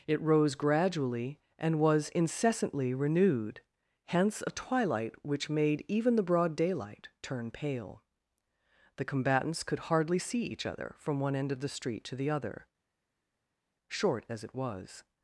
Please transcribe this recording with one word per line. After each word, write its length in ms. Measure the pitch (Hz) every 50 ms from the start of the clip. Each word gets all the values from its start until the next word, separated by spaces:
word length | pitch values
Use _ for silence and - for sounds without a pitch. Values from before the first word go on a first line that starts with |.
| _
It 140 | - 151 151
rose 340 | - 156 156 156 151 147 135
gradually 840 | - 147 147 147 156 180 190 175 160 135 123 120 117 120 135 147 _ _ _ _
and 220 | _ - 160 160 151
was 300 | 151 156 151 151 151 -
incessantly 840 | - 175 170 156 - - - 226 226 - 208 - - 143 131 127 127
renewed; 680 | 131 143 147 160 170 196 196 147 117 107 107 113 - _ _ _ _ _ _ _ _ _
hence 380 | - - 170 190 214 - - -
a 60 | -
twilight 640 | - - - - 254 254 233 170 123 107 113 117 - - -
which 260 | 147 143 139 - -
made 360 | 151 151 151 151 151 143 -
even 280 | - 202 220 226 247 233
the 80 | 220 190
broad 320 | 170 175 170 170 170 151
daylight 540 | 147 165 180 190 143 101 104 107 - - - _ _
turn 300 | - - 135 123 117 113
pale. 520 | - - 147 147 135 123 104 - - - _ _ _ _ _ _ _ _ _ _ _ _ _ _ _ _ _ _ _
The 80 | - 135
combatants 580 | - 143 135 120 135 135 131 - 156 165 - -
could 160 | - 156 -
hardly 400 | - - 165 160 156 156 175 185
see 240 | - - - 240 226
each 220 | - - - -
other 300 | - - - - - -
from 220 | _ - 156 147 139
one 160 | 135 139 139
end 160 | 135 139 135
of 100 | 139 127
the 80 | 139 139
street 340 | - - - 131 110 - _
to 100 | - 131
the 140 | 123 135 147
other, 380 | 151 147 - 101 - - - _ _ _ _ _ _ _ _ _ _ _ _ _ _ _ _ _ _ _ _ _ _ _ _
short 380 | _ - - - 190 135 107 - -
as 140 | 117 107
it 100 | 113 -
was. 520 | - 127 131 127 104 92 98 - - - _ _ _ _